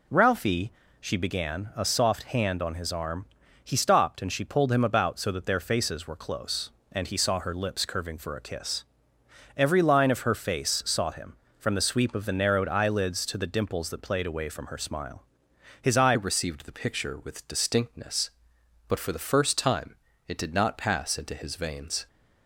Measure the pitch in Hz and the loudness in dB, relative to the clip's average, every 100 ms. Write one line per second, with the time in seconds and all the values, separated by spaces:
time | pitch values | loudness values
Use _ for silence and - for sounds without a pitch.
0 | _ 147 233 240 110 87 101 _ _ _ | _ 6 6 6 2 2 -2 _ _ _
1 | - 101 92 95 78 80 107 - 98 - | -2 0 0 0 -2 -4 -6 -4 0 4
2 | 117 104 - 123 101 90 85 82 82 87 | 4 2 -2 0 0 0 -2 -4 -6 -4
3 | 80 85 - _ _ _ - 127 - 180 | -4 -6 -8 _ _ _ -4 0 6 6
4 | 85 - 95 - 104 143 139 123 120 110 | 6 0 -6 -6 -2 2 4 4 4 4
5 | 92 - 107 92 92 95 - 117 - 78 | 2 0 -4 -2 0 -2 0 0 0 -4
6 | 80 80 - 71 58 - - _ _ 98 | -8 -10 -6 -8 -4 -6 -6 _ _ -6
7 | 87 95 - 92 90 87 95 - - 98 | -4 0 0 0 -2 -4 -4 -4 -4 -4
8 | 85 80 82 69 - - - - - _ | -6 -8 -8 -10 -8 -8 -6 -6 -8 _
9 | _ _ _ - - - 139 180 160 139 | _ _ _ -20 -14 0 4 6 6 6
10 | 135 123 - - - 80 - - - - | 6 4 2 0 0 -2 0 -2 -2 -2
11 | 85 - 92 - _ _ 110 98 - 123 | -2 -4 -14 -16 _ _ -2 0 2 2
12 | 123 104 104 95 101 98 92 92 107 104 | 2 0 -2 2 4 4 2 2 2 2
13 | 92 90 - 101 92 107 104 90 98 - | 0 -2 -6 -4 -2 -2 0 -4 -4 -8
14 | - 95 87 80 78 - 71 - - 78 | -4 -2 -2 -4 -6 -8 -10 -8 -6 -6
15 | 67 - _ _ _ _ - - 135 117 | -8 -12 _ _ _ _ -20 -2 2 4
16 | 131 113 95 - 90 78 - - 117 - | 6 4 0 -2 -2 -6 -14 -8 -6 -4
17 | 71 69 - - - 80 - 117 120 - | -6 -8 -12 -14 -6 -2 2 2 0 -10
18 | - - - _ _ _ _ _ _ 95 | -6 -4 -4 _ _ _ _ _ _ -2
19 | - 80 - 135 143 - 135 95 69 - | -2 -6 2 2 2 0 2 0 -4 -18
20 | _ _ - 87 82 87 107 - 107 85 | _ _ -10 -6 -2 2 2 0 -2 0
21 | 71 - 73 - 76 - 82 71 78 - | -2 -6 -6 -10 -8 -6 -6 -6 -6 -8
22 | - _ _ _ | -8 _ _ _